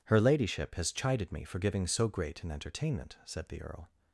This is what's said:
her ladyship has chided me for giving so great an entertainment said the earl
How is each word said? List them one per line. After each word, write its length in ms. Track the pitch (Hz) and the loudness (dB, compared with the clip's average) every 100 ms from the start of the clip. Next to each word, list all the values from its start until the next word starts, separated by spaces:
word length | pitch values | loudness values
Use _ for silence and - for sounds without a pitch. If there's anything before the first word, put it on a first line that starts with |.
her 140 | - 110 | 6 6
ladyship 560 | 117 147 98 - 76 | 8 6 2 0 -4
has 160 | - 85 | -2 -2
chided 400 | - - 131 92 | 0 0 0 -2
me 120 | 76 | -6
for 160 | 80 92 | -6 0
giving 280 | 101 98 90 | 0 2 0
so 220 | - 113 | 2 2
great 340 | 98 76 - | 0 -4 -4
an 100 | 85 | -6
entertainment 680 | 73 - - 156 107 - - - | -6 -8 -4 -2 -2 -6 -16 -10
said 240 | - 80 | -8 -8
the 120 | - | -10
earl 280 | 76 - 82 _ _ | -10 -12 -14 _ _